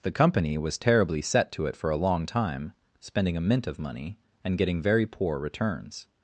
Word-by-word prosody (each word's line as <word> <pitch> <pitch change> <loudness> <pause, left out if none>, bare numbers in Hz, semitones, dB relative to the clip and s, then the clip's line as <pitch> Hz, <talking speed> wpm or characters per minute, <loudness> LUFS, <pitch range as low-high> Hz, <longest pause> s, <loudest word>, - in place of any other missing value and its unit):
The - - -2
company 95 - +3
was 75 0 -3
terribly 100 -10 +4
set 75 - +2
to - - -3
it - - -4
for 80 - -2
a 75 - -1
long 90 -3 +1
time, 80 - -3 0.3
spending 90 -4 -1
a 85 - -3
mint 120 +7 +2
of - - -7
money 75 - -9 0.3
and 95 -1 -1
getting 90 -4 +1
very 110 +3 +4
poor 105 - -3
returns. 85 +7 -5
90 Hz, 200 wpm, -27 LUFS, 75-110 Hz, 0.3 s, terribly